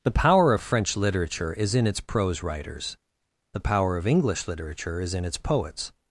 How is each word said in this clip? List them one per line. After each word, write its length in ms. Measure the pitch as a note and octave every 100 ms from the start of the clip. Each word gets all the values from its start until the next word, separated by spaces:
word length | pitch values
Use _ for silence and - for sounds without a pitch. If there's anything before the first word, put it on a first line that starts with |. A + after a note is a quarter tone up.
The 60 | B2+
power 420 | - D3+ F#3+ E3
of 60 | G#2
French 360 | - A#2+ G2 G#2
literature 560 | G2+ F#2+ E2 - E2
is 220 | G2 G#2+
in 100 | B2
its 140 | A2+ G2+
prose 420 | - A#2 F#2+ E2+
writers, 560 | E2+ D2+ D2 D2+ - - _ _ _ _ _
the 60 | G#2
power 380 | - G2+ F#2+ F2
of 100 | F#2+
English 400 | E3+ C3 F2 -
literature 520 | E2 D#2 D2+ - E2+
is 140 | F2+
in 120 | F#2
its 120 | F2 -
poets. 540 | - D3 D#2 - - _ _